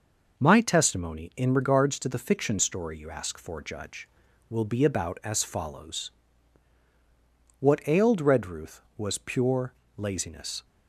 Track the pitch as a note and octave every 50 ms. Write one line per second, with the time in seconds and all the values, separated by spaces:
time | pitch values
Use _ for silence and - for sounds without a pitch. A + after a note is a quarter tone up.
0 | _ _ _ _ _ _ _ _ A#2+ D3+ G3+ A#3+ A3+ - - E3 C3 - - F#2
1 | F2 E2 D#2+ D#2+ D#2+ - _ - B2+ B2+ C3 C3+ B2+ C3+ C3+ C3+ C3+ C#3+ - -
2 | - C3+ B2+ B2 - - G#3 G3 - - G#2+ F2+ - - - F#2+ E2+ D#2+ D#2 D#2
3 | D2+ D#2+ D#2 D2+ - - - - - - E2+ D2+ C#2+ - E2 D2 D2+ D2 - -
4 | - _ _ _ _ _ _ _ _ _ A#2 A2+ A2 G#2 A#2+ A#2+ C#3+ D3+ B2+ A2
5 | E2+ F2 F#2 - - A2 G#2+ - - - - G2+ E2 D#2 C#2+ - D2+ D#2 - -
6 | - - _ _ _ _ _ _ _ _ _ _ _ _ _ _ _ _ _ _
7 | _ _ _ _ _ _ _ _ _ _ _ _ C3 C#3 D3 D3 - C#3+ D3+ F#3
8 | G#3+ A#3+ A#3 F3 C#3+ D3 C3+ A#2+ G2 F2+ F2 D#2 D#2+ - - - _ _ _ -
9 | G#2+ G2+ - - _ - - C3+ B2 B2+ C3 B2+ B2+ B2+ _ _ _ _ _ -
10 | G#2 G#2 G2 F2 - E2+ D#2+ D#2 - - - - _ _ _ _ _